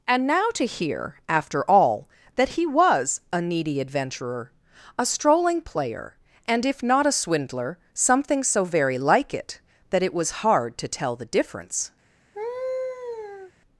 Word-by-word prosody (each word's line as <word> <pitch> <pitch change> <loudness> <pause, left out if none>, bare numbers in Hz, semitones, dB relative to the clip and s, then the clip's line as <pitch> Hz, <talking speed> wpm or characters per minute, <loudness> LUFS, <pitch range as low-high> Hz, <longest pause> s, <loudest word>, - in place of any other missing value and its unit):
And 250 +1 +3
now, 360 +9 +3
to - - +1
hear, - - -5
after - - 0
all, - - +5 0.3
that 255 +1 +3
he 335 - -1
was 340 +3 +3
a 175 -1 -1
needy 165 -4 -2
adventurer, 130 -3 -6 0.5
a 240 - 0
strolling 325 +7 +3
player, - - -7 0.3
and 235 +2 +1
if 275 0 -1
not 260 +4 +3
a 290 - +4
swindler, 145 - -2
something 270 +2 +3
so 215 -6 +3
very 135 -7 +1
like 155 - +3
it, - - -8 0.3
that 185 -1 +1
it 185 - -1
was 165 -2 -2
hard 120 - +2
to - - -6
tell 120 - -4
the 120 - -12
difference! 120 - -3
205 Hz, 145 wpm, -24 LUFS, -, 0.5 s, all